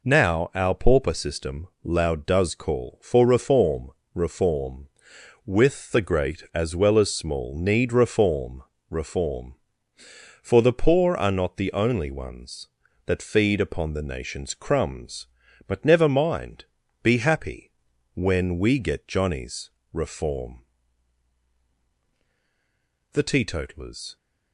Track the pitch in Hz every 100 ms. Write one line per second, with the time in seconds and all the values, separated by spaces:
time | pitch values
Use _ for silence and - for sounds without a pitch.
0 | 123 147 98 82 85 92 92 87 - 131
1 | - 78 73 - - 69 90 _ - 85
2 | 85 80 71 92 87 - - 69 62 -
3 | - 123 123 123 - 135 87 65 62 _
4 | _ 87 85 - 92 73 65 65 69 _
5 | _ - - - - 98 139 - - 127
6 | 90 80 69 78 - 82 82 85 104 110
7 | 104 - 78 69 62 71 92 110 127 120
8 | 117 - 98 73 60 65 - _ _ 80
9 | 78 95 80 64 64 - _ _ _ _
10 | - - - - - 120 120 123 - 180
11 | 175 - 101 95 92 - 98 - 110 117
12 | 71 67 65 62 60 - - _ _ _
13 | - 90 - 110 104 104 98 87 80 76
14 | 73 64 - 69 67 - - 143 85 64
15 | 60 - - _ _ _ - 98 143 160
16 | 156 135 165 98 62 - - _ _ _
17 | 113 120 131 156 - - _ _ _ _
18 | _ - 92 92 90 87 104 139 82 71
19 | _ 95 95 71 60 - - _ _ 80
20 | 76 - 78 67 60 62 _ _ _ _
21 | _ _ _ _ _ _ _ _ _ _
22 | _ _ _ _ _ _ _ _ _ _
23 | _ 143 - 139 113 82 67 - 62 57
24 | - - _ _ _